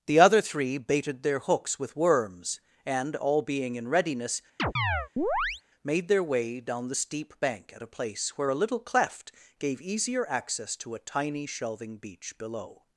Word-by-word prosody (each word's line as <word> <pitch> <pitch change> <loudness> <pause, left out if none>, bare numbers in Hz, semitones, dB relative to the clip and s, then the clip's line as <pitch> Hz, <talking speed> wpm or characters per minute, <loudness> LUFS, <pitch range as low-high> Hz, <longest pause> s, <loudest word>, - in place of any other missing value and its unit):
The 155 +2 +7
other 210 +4 +11
three 140 -7 -2
baited 145 +1 -1
their 140 -2 +2
hooks - - +1
with 135 -4 -7
worms, 105 - +2 0.3
and, 135 +3 -1
all 150 +2 +2
being 135 -4 -3
in 120 -1 -7
readiness, 145 -7 +1 1.4
made 165 +5 -1
their 200 -2 +5
way 120 -6 -1
down 125 0 -5
the 135 - -4
steep 150 +2 -3
bank 125 -11 -2
at 115 - -13
a 115 - -14
place 105 -1 -4
where 140 -2 +1
a 135 - +2
little 225 - 0
cleft 245 +2 0 0.3
gave 135 -2 -3
easier 220 +5 -1
access - - -2
to 115 -4 -10
a 110 - -8
tiny 145 +1 -3
shelving 110 -2 -7
beach 100 -4 -12
below. 110 0 -10
140 Hz, 165 wpm, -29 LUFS, 120-155 Hz, 1.4 s, other